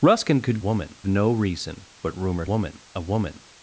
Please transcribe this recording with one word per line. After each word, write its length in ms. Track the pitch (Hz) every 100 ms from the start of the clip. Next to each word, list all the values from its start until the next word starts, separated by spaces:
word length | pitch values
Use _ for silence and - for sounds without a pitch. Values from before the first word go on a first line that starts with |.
Ruskin 380 | 156 226 - 139
could 180 | 123 110
woman 400 | 95 110 76 - 95
no 260 | 98 107
reason, 540 | 117 101 85 78 82 - -
but 160 | 82 90
rumor 300 | 92 87
woman, 400 | 85 110 85 - - 95
"A 60 |
woman." 400 | 85 107 90 - - -